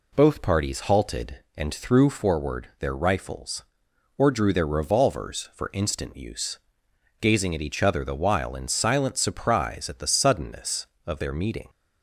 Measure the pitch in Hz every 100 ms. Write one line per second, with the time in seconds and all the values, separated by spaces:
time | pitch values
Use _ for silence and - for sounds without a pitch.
0 | _ - 151 - - 80 69 67 - 104
1 | - 62 60 69 _ - 76 - - 123
2 | 143 - 104 82 69 64 - _ 69 67
3 | 87 95 - 85 - - _ _ _ _
4 | _ - 143 120 104 90 76 76 76 107
5 | 131 64 50 - - - - 98 101 -
6 | 69 - 58 - - - _ _ _ _
7 | _ _ 110 110 92 80 73 - 98 78
8 | 67 69 92 98 60 65 65 - 107 139
9 | 135 - - - - 113 60 55 - 73
10 | - - 139 98 60 57 - - - _
11 | - 76 71 73 104 - - _ _ _